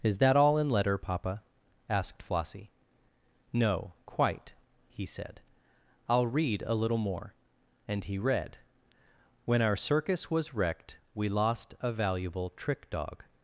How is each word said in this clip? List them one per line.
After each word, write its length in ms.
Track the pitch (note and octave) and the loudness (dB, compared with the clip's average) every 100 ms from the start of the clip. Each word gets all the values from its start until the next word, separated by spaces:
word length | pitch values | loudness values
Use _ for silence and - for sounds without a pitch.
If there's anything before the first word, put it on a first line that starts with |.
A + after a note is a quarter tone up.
"Is 140 | A2+ G2+ | 0 4
that 180 | C3 | 6
all 220 | C3+ D3 D3+ | 6 6 4
in 120 | D3+ | 2
letter, 280 | A2 G2 G2 | 2 2 0
papa?" 440 | - F#2 F#2 G2+ _ _ _ _ - | -2 -4 -2 -6 _ _ _ _ -2
asked 320 | G2+ F#2 - | -2 -2 -10
Flossie. 480 | - F2 D#2+ G2 G#2 _ _ _ _ _ _ _ _ | -4 -2 -2 -10 -18 _ _ _ _ _ _ _ _
"No, 420 | A#2+ A2+ F2+ F#2 - - | 0 2 2 -4 -16 -10
quite," 480 | - B2 E2 - - _ _ _ | 0 0 0 -12 -20 _ _ _
he 180 | - F#2 | -8 -8
said. 360 | - - - _ _ _ _ _ _ - | -8 -10 -14 _ _ _ _ _ _ 0
"I'll 200 | B2 A#2+ | 2 2
read 360 | C3+ D3+ G2+ G2+ | 0 0 -2 -2
a 100 | A2+ | 0
little 220 | A2+ A2+ | 2 0
more," 360 | G#2 F2 G2 _ _ _ _ _ - | -2 -4 -8 _ _ _ _ _ -6
and 160 | G2+ | -4
he 140 | - G2 | -2 -2
read: 400 | A#2+ A2 - - - _ _ _ _ _ _ _ - | 0 0 -4 -12 -20 _ _ _ _ _ _ _ 0
"When 160 | A#2+ | 2
our 140 | A2 G2+ | 2 0
circus 560 | - D3+ D3+ F#3 - | 2 0 0 -4 0
was 220 | D#3+ D3+ | -2 -2
wrecked 440 | A#2 F2 E2 - - _ | 0 0 0 -10 -20 _
we 140 | G#2+ G#2 | -4 0
lost 460 | G#2 A2 A#2 - - | 2 2 0 -8 -6
a 100 | B2 | -6
valuable 580 | A2 G2+ F#2 F#2 F2+ F2+ | 0 0 0 -2 -4 -6
trick 380 | - - C3+ - | -4 -4 -4 -4
dog. 340 | F2 D2 - - _ | -6 -6 -10 -20 _